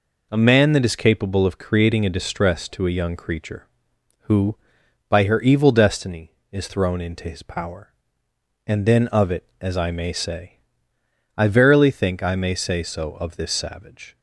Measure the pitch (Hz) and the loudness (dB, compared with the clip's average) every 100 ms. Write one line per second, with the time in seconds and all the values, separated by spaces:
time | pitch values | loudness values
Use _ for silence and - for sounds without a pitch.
0 | _ _ _ 110 113 127 147 147 120 - | _ _ _ 0 4 6 4 2 0 2
1 | 113 107 98 98 95 - - 107 110 110 | 0 2 -2 0 0 -2 -2 2 2 2
2 | 101 87 - - 98 85 - - 92 90 | -2 -4 -8 0 0 0 -8 -4 -4 -2
3 | 85 85 - 80 - - _ _ _ _ | -4 -6 -8 -8 -8 -16 _ _ _ _
4 | _ _ - 104 98 - _ _ _ _ | _ _ -2 0 0 -6 _ _ _ _
5 | _ 104 101 110 123 139 143 113 104 - | _ 0 2 2 2 4 4 6 4 2
6 | 101 85 82 _ _ 98 - 101 90 90 | -10 -12 -18 _ _ -12 -8 -2 -2 -2
7 | 87 82 85 82 - - 170 98 - _ | -8 -10 -12 -14 -14 -12 -12 -14 -20 _
8 | _ _ _ _ _ _ - 104 101 117 | _ _ _ _ _ _ -4 -2 2 2
9 | 117 107 95 90 _ _ 92 90 85 85 | 2 0 0 -2 _ _ -6 -4 -4 -4
10 | 85 85 - 85 92 _ _ _ _ _ | -6 -6 -8 -10 -14 _ _ _ _ _
11 | _ _ _ - 107 107 131 147 143 - | _ _ _ -2 2 4 6 6 4 2
12 | 95 90 92 92 92 92 - 87 85 - | -4 -2 -4 -2 -2 -4 -4 -4 -4 -8
13 | 78 - 85 - 80 - 82 - 80 - | -8 -8 -10 -8 -6 -6 -8 -14 -20 -20
14 | - _ | -20 _